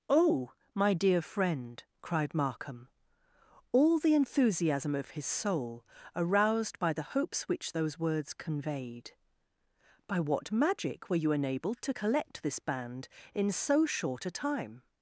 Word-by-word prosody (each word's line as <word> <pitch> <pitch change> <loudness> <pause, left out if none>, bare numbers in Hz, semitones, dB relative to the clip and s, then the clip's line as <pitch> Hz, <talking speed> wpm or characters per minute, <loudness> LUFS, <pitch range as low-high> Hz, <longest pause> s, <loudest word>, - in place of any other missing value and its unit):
"Oh! 280 - +4 0.2
my 200 0 +4
dear 185 -1 +4
friend," 155 - -3 0.2
cried 155 -4 -2
Markham, 135 -3 -3 0.8
all 315 +6 +6
the 310 0 +4
enthusiasm 175 - +2
of 140 -1 -5
his 150 -3 -7
soul 125 - -2 0.3
aroused 205 +5 +2
by 170 -3 +2
the 155 - -5
hopes 275 - -2
which 360 - -3
those 160 -3 -2
words 155 -3 -2
conveyed: 140 -6 -6 1.0
"by 180 - -1
what 150 +1 -1
magic 300 - 0
were 180 - +2
you 160 -2 +2
enabled 145 - -1
to 270 - -2
collect 265 +5 -1
this 150 -3 -2
band 125 0 -6 0.3
in 200 -1 +1
so 285 - +3
short 130 - -2
a 185 - -3
time?" 235 - -4
165 Hz, 140 wpm, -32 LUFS, 140-225 Hz, 1.0 s, all